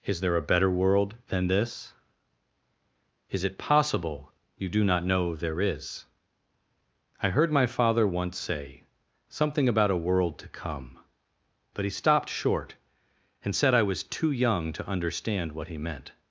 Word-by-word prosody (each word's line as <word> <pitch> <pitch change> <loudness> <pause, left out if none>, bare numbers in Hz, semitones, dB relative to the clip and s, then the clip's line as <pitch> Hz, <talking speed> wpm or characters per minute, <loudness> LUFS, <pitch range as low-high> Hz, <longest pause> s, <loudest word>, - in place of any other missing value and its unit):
"Is 100 -4 -2
there 90 -1 +1
a 85 - +2
better 90 +5 +3
world 100 +3 +2
than 90 -1 -1
this?" 100 +6 -1 1.4
"Is 95 -2 -3
it 95 0 -3
possible 85 - +1 0.2
you 95 - -4
do 105 +4 +1
not 90 -3 +2
know 90 -2 +1
there 80 +2 -3
is?" 100 -3 -3 1.2
"I 100 - +2
heard 155 - +3
my 140 -4 +4
father 115 -2 +3
once 90 -1 -3
say 75 -6 -6 0.4
something 150 -3 +1
about 105 -3 +3
a 90 -3 -1
world 90 -3 +1
to - - -13
come; 70 -6 -9 0.8
but 100 - -2
he 100 - -2
stopped - - +3
short, - - -2 0.7
and 100 - -1
said 135 -3 +4
I 115 - +6
was 95 -5 -1
too 160 -1 -2
young 110 - +1
to - - -8
understand 85 0 -2
what 80 0 -8
he 80 - -9
meant." 75 -3 -8
95 Hz, 160 wpm, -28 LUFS, 85-105 Hz, 1.4 s, I